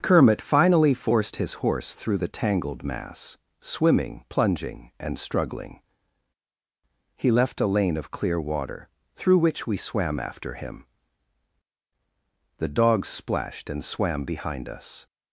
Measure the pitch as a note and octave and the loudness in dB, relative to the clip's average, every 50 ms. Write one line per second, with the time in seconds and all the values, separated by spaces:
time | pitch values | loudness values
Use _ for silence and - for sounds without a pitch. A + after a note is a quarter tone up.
0 | - - F#3 E3+ C#3 B2 A2 - - - - C#3+ D#3+ F#3 F#3 E3 D#3 D3 C3 - | 4 6 8 8 8 8 6 4 0 0 2 4 6 6 6 6 4 4 2 0
1 | - - A#2+ A2 G#2 - - - F#2+ E2 - - - A#2 D2+ B1+ - - - - | 0 2 2 2 2 0 -4 -4 -4 -4 -4 -2 -2 0 0 -2 -4 -10 -14 -8
2 | - A2+ G2+ F2+ F2 - - - - G#2+ G2+ F2+ - D2 C#2 B1+ - C#2+ B1+ A1 | -2 -2 0 0 -2 -4 -4 -2 0 0 0 0 0 -4 -8 -6 -6 -6 -6 -6
3 | G1+ - - - - - - _ _ _ _ _ - - - - D#3+ E3 C#3+ F2+ | -8 -12 -14 -16 -16 -18 -18 _ _ _ _ _ -12 -12 -4 2 4 4 4 4
4 | C2+ A1+ A1+ A#1 - _ - - A#2+ G2+ F2+ - - B1+ G#1+ A1+ A#1+ - _ _ | 2 -2 -8 -14 -16 _ 0 2 2 2 2 0 -4 -8 -8 -12 -18 -20 _ _
5 | D2+ D2+ C#2+ - - - - F2+ D#2 B1+ B1 A1 G1+ G1+ - - _ _ _ _ | -6 -6 -6 -6 -6 -2 -2 -2 -2 -2 -4 -10 -10 -12 -14 -20 _ _ _ _
6 | _ _ _ _ _ _ _ _ _ _ _ _ _ _ _ _ _ _ _ _ | _ _ _ _ _ _ _ _ _ _ _ _ _ _ _ _ _ _ _ _
7 | _ _ _ _ - C3 A2+ A#2+ B2+ - - - B2 G2+ G2 G#2 G2+ F2+ D#2+ D#2 | _ _ _ _ 2 4 4 4 2 0 0 -2 0 2 2 2 2 2 0 -2
8 | D2+ - - - - F#2 E2+ E2+ D2+ D2+ D#2 D2 C#2 C2 - - - _ _ _ | -4 -8 -8 -4 -2 0 0 0 -2 -2 -2 -2 -4 -6 -8 -12 -14 _ _ _
9 | _ _ _ - - F#3 F#3 F3+ D#3 E3 - - - B2 G#2 F#2 - - - G#2+ | _ _ _ -2 2 4 4 6 4 2 0 -2 -4 -4 -4 -4 -4 -4 -2 -2
10 | F2+ D#2 D2+ C2 A1+ G1+ - - - C2 B1+ - C2+ B1 G#1+ G#1+ - _ _ _ | 0 0 -2 -4 -4 -6 -10 -10 -10 -10 -8 -8 -10 -10 -10 -12 -18 _ _ _
11 | _ _ _ _ _ _ _ _ _ _ _ _ _ _ _ _ _ _ _ _ | _ _ _ _ _ _ _ _ _ _ _ _ _ _ _ _ _ _ _ _
12 | _ _ _ _ _ _ _ _ _ _ _ _ E2 D2+ C#2+ A#2 A2+ A#2 A2+ G2+ | _ _ _ _ _ _ _ _ _ _ _ _ -6 -2 0 2 4 4 4 2
13 | F2 - - - - - G#2+ D2+ A1 G1+ - - - - D2 D2 D2+ - - - | 0 -4 -8 -10 -4 -4 -2 -2 -2 -6 -12 -12 -10 -6 -6 -6 -6 -8 -4 -2
14 | G#2 F2 D#2 D2 C#2+ E2+ E2 - - E2+ C#2+ C2 B1 - G#1+ - - - - - | 0 0 0 -2 -4 -4 -6 -6 -6 -6 -6 -6 -8 -10 -12 -12 -14 -16 -18 -18
15 | - _ _ _ _ _ | -20 _ _ _ _ _